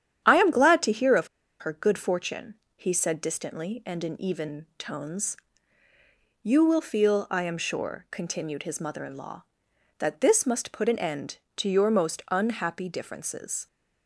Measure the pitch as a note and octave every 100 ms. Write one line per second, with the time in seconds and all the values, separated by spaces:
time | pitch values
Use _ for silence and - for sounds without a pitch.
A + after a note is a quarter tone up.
0 | _ _ - D4+ G4 A#3+ D4 E4 A#3+ A3
1 | C4 G#3 - _ _ _ D#3 D#3 G#3 G3
2 | - F3+ - - - - _ _ F3+ F3
3 | E3+ D#3+ D#3+ - D3+ D#3+ E3+ A#3 - F3
4 | E3 D#3+ F#3+ F3 D#3 D3 D#3+ _ - D3+
5 | D3 F3 - - _ _ _ _ _ _
6 | _ _ _ _ G#3 C#4+ D#4+ D#4+ - G#3+
7 | G#3 G#3 - F#3 F3 E3+ - D#3+ F#2 -
8 | _ - E3+ F3+ D#3 C#3+ E3+ D3 D#3 D3+
9 | C#3 C3+ - - _ _ _ _ _ _
10 | D3+ - F4 A4 C4+ - - - G#3+ A#3
11 | E3+ D3 - - _ - G3+ F#3+ G#3 G#3+
12 | E3 - - F#3 A3+ A3 E3+ - F#3 -
13 | - - D#3 - - - - _ _ _